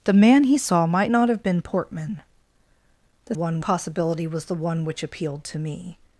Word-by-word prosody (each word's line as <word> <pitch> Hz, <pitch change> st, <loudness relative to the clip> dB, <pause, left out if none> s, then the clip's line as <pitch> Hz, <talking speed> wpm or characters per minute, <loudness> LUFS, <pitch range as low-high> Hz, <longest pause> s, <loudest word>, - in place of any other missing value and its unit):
The 205 Hz, -, +3 dB
man 240 Hz, +8 st, +8 dB
he 280 Hz, +2 st, +4 dB
saw 170 Hz, -, +2 dB
might 190 Hz, +6 st, +1 dB
not 235 Hz, 0 st, +4 dB
have 230 Hz, -4 st, -1 dB
been 180 Hz, -3 st, 0 dB
Portman. 175 Hz, -1 st, -6 dB, 1.0 s
The -, -, -4 dB
one 165 Hz, -1 st, -3 dB
possibility 170 Hz, -2 st, -2 dB
was 160 Hz, -1 st, -6 dB
the 180 Hz, -, -5 dB
one 165 Hz, 0 st, -3 dB
which 160 Hz, 0 st, -6 dB
appealed 150 Hz, -1 st, -7 dB
to 155 Hz, -, -9 dB
me. 170 Hz, +4 st, -10 dB
170 Hz, 185 wpm, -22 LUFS, 160-200 Hz, 1.0 s, man